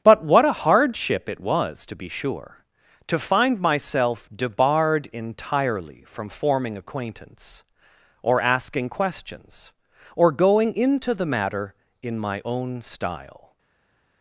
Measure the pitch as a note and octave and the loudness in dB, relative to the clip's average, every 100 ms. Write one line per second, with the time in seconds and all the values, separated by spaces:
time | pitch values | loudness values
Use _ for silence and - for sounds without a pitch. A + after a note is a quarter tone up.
0 | G#3+ G#3+ D#3 F#3+ D4 A3 D3+ G3+ C#4 A3+ | 8 8 6 4 4 0 4 4 4 -2
1 | - G2+ - G2 F#2+ D#3+ G2 - - E2+ | -4 -4 -4 -8 -2 -2 -2 -8 -14 -12
2 | F2+ - C#3 E2+ - - _ _ _ _ | -12 -8 -6 -6 -12 -20 _ _ _ _
3 | - D#3+ - G3 B3+ A3 F3 D3 - C#3 | -4 -4 2 2 2 2 0 0 0 0
4 | A#2+ A#2 - G#2 B2+ G#2 C3 D#3 D#3 D#3 | 0 0 -10 -6 -6 2 2 4 2 0
5 | C#3 A#2 A2+ A2+ - C#3+ C3+ G#2 D#2 B1 | -4 -10 -10 -10 -4 -2 0 -2 -6 -16
6 | - - G#2+ - D3 C3+ B2 G2+ - C#3 | -16 -12 -12 -4 0 0 -2 -8 -10 -10
7 | A#2 - - - - - _ _ _ _ | -10 -12 -20 -20 -20 -20 _ _ _ _
8 | _ _ A#2 B2 A#2+ B2+ - C#3 B2 - | _ _ 0 2 2 0 -2 -6 -6 -4
9 | F#3+ - - - - - - _ _ _ | -4 -4 -14 -18 -18 -20 -20 _ _ _
10 | - - E3+ C3 F#3+ G#3 A3+ G3+ B3+ C#4 | -14 2 2 6 4 4 2 0 0 0
11 | - G3+ E3+ A#2+ G2 G2+ G2+ _ _ _ | -2 -4 -2 0 -2 -4 -8 _ _ _
12 | A#2+ A2+ G#2 G2 A#2 B2 B2+ B2 - - | -8 -4 -4 -6 -6 -6 -6 -8 -12 -8
13 | F#2 D#2+ C#2 - _ _ _ _ _ _ | -6 -6 -14 -20 _ _ _ _ _ _
14 | _ _ | _ _